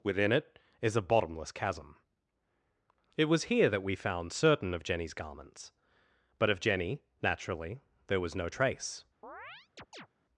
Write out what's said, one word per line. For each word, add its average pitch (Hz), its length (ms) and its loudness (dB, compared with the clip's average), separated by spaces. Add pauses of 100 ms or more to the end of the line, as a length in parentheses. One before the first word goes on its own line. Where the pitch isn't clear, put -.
Within 101 280 4
it 143 260 0 (240)
is 110 140 0
a 113 60 4
bottomless 82 500 0
chasm. 82 460 -6 (1200)
It 156 80 4
was 156 180 2
here 226 260 4
that 98 140 0
we 98 120 -2
found 87 380 -4
certain 143 400 4
of 82 100 -4
Jenny's 85 300 -4
garments, 71 580 -12 (680)
but 107 100 4
of 98 100 2
Jenny, 98 420 0 (200)
naturally, 90 580 -2 (280)
there 95 140 2
was 85 140 -2
no 87 140 -2
trace. - 580 -2 (1300)